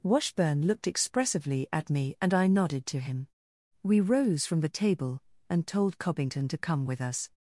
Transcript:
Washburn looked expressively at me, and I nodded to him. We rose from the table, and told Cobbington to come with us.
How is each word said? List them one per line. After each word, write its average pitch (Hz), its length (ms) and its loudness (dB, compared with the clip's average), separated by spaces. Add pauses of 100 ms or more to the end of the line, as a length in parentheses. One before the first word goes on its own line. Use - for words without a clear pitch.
Washburn 170 600 0
looked 214 220 0
expressively 147 840 -2
at 156 200 -4
me, 139 280 -2
and 185 140 2
I 185 140 4
nodded 175 400 2
to 143 120 -4
him. 127 280 -6 (560)
We 208 160 4
rose 208 480 2
from 165 160 0
the 156 80 0
table, 143 520 -2 (280)
and 175 180 0
told 196 300 0
Cobbington 139 520 -2
to 156 80 -2
come 143 280 -2
with 127 160 -4
us. 123 280 -6 (200)